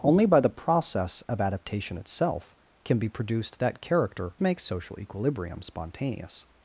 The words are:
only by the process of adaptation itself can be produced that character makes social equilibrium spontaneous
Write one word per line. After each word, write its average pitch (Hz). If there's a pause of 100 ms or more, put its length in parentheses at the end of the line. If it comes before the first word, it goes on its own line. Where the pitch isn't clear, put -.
only 170
by 175
the 127
process 151
of 110
adaptation 98
itself - (280)
can 123
be 110
produced 110
that -
character 98
makes 185
social -
equilibrium 98
spontaneous - (180)